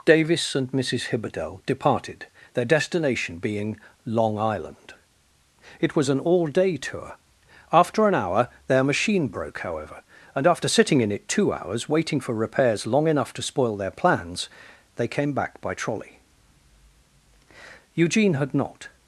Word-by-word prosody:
Davis 160 -1 +5
and 130 -2 -2
Missus 130 -2 -1
Hibberdell - - -6
departed, - - -1 0.3
their 125 - 0
destination 140 - +1
being 105 +3 -5 0.3
Long 110 -2 0
Island. 110 -2 -5 0.8
It 165 0 -1
was 150 -4 +2
an 135 -1 +2
all 170 +2 +3
day 185 +4 +2
tour. - - -10 0.5
After 175 +6 +6
an 195 - +3
hour 125 -6 +1 0.2
their 130 -1 +4
machine 145 - +2
broke, - - -9
however, - - -9 0.3
and 135 +5 +2
after 170 -2 +3
sitting 190 - +5
in 110 -3 +1
it 100 - -7
two - - +2
hours 115 0 -6
waiting 155 -1 +1
for 130 -1 -5
repairs 110 -1 +1
long 145 +4 +3
enough 150 -4 +1
to - - -9
spoil 120 -7 -1
their 95 -2 -4
plans 90 - 0 0.5
they 120 - -2
came 145 +5 -2
back 115 - -4
by - - -5
trolley. - - -7 1.7
Eugene 175 +3 +4
had 145 0 -3
not 135 -6 -3
140 Hz, 150 wpm, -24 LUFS, 115-165 Hz, 1.7 s, After